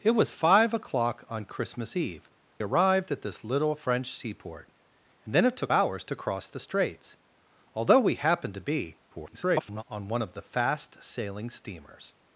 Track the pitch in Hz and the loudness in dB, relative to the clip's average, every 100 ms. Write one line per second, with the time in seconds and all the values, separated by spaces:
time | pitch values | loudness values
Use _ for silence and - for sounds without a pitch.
0 | 208 233 135 - 160 196 226 226 - 127 | 4 4 2 2 6 6 6 0 -2 0
1 | 117 - - 110 101 - 117 - 113 185 | 0 -2 -8 -8 -8 -4 -4 -4 -4 -4
2 | 131 80 - _ _ _ 104 135 190 190 | -4 -6 -16 _ _ _ 0 4 4 2
3 | 185 139 107 - 107 139 151 147 - 123 | 0 -4 -4 -8 -2 0 0 0 0 0
4 | 127 - 113 104 90 78 - _ _ _ | -2 -8 -8 -8 -12 -14 -16 _ _ _
5 | _ _ - 131 247 254 - 156 165 95 | _ _ 0 4 4 0 2 2 2 -2
6 | - - - 95 - - - 196 147 82 | -6 -6 -4 -4 -6 -12 -4 0 -2 -4
7 | - - _ _ _ _ _ 110 120 254 | -18 -20 _ _ _ _ _ -2 6 6
8 | 214 113 151 170 113 95 110 151 82 - | 6 2 2 0 -2 -6 -4 -4 -4 -12
9 | _ - 78 - 180 170 - 107 - 107 | _ -12 -12 -4 0 0 0 -10 -8 -8
10 | 101 117 101 - - 127 120 151 - - | -4 -2 -2 -8 -6 -2 0 -2 -8 -12
11 | - - 101 101 113 - - 87 71 - | -10 -6 -6 -6 -8 -10 -12 -12 -14 -20
12 | - _ _ | -20 _ _